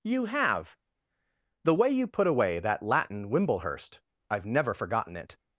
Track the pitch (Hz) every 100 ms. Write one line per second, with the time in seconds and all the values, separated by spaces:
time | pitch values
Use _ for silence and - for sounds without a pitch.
0 | 214 254 220 285 214 92 - - _ _
1 | _ _ _ _ _ _ - 165 254 262
2 | 247 - 185 127 98 85 107 104 104 143
3 | - 104 101 143 185 95 82 71 - -
4 | _ _ _ 104 95 135 127 98 92 113
5 | - 87 - - _